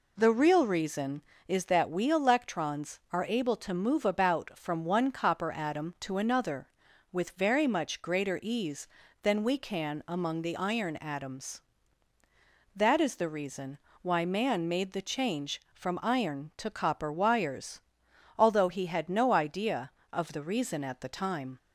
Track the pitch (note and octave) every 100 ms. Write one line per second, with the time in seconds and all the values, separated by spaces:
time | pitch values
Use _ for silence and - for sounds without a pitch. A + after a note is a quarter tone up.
0 | _ - A3+ A3+ D#4 F#4 A#3+ F3 D#3 -
1 | C#3 C#3 _ - - F#3 - F3 C#3 E3
2 | B3+ D#4+ C4+ B3 - - D3+ D3 D3 -
3 | _ F3 F3+ A3+ B3 G#3+ - F3+ G#3+ D4+
4 | G3+ F#3 F#3 D#3+ - - - E3 E3 G#3
5 | C4 - G3 E3 E3 D3 D3+ D3 D#3+ -
6 | - F#3+ A3 B3+ F#3 C3+ - _ _ _
7 | _ F3+ F3 - G3 C4+ D4 F#3+ D3 -
8 | E3 F3+ G3 F3 G3+ A#3+ E3+ C#3 - -
9 | - _ G#3 G#3 A3 C#4 - F#3 D3+ D3+
10 | - F3 E3+ D#3+ E3+ E3+ F#3+ A3+ F#3 D3+
11 | D#3 C#3+ C3+ C3 - - _ _ _ _
12 | _ _ _ _ _ _ _ G3 G#3+ D4+
13 | C#4+ - E3+ D#3 C#3+ - C3+ D3 _ _
14 | F3+ E3+ E3+ G3 C4 G3 E3 F3 F#3+ F#3+
15 | - - B3+ D3+ C#3+ - _ _ F#3 F3+
16 | G#3+ B3+ F#3 C#3 D#3 - A3 - F3 D3+
17 | D#3 D#3 G#3 A#3 D#3 A#2+ - - _ _
18 | _ _ - - A3+ G#3 F3+ F#3 F3+ E3+
19 | D#3 G3 B3+ F#3 D3+ F#3 G#3+ C#3 C3+ _
20 | _ - E3 D#3+ D3+ A3+ B3 D#3 C3+ B2+
21 | B2+ - F#3+ E3 C3 C3 _